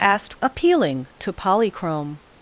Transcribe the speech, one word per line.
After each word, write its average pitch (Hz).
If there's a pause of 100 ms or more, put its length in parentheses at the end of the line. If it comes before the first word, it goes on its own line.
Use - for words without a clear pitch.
asked 202
Appealing 240 (100)
to -
Polychrome. 165 (220)